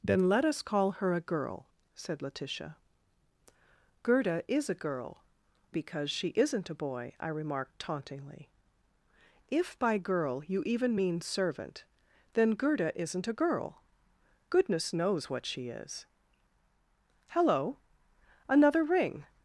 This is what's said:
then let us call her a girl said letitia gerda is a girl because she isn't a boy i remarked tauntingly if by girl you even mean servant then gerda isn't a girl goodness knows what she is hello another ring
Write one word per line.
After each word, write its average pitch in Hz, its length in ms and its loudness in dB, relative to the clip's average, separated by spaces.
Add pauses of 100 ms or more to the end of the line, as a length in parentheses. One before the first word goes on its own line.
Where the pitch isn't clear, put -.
then 190 240 4
let 214 180 4
us 302 160 0
call 196 320 2
her 185 200 0
a 175 80 0
girl 147 460 -4 (280)
said - 260 -6
letitia 143 560 -8 (1300)
gerda 233 440 2
is 277 220 0
a 185 60 0
girl 131 480 -6 (460)
because 151 400 -4
she - 200 -4
isn't 208 400 0
a 160 60 -8
boy 131 440 -6
i - 80 -6
remarked 151 520 -4
tauntingly 143 680 -10 (1000)
if 320 280 -2
by 226 200 2
girl 160 480 0
you 190 200 -2
even 233 300 0
mean 185 280 2
servant - 640 -4 (500)
then 226 180 4
gerda 262 480 2
isn't 180 280 -4
a 226 60 -4
girl 302 480 0 (680)
goodness 202 440 2
knows 175 360 0
what 131 160 -4
she 123 240 -6
is - 360 -12 (1200)
hello 233 500 2 (720)
another 294 360 6
ring 294 420 0 (200)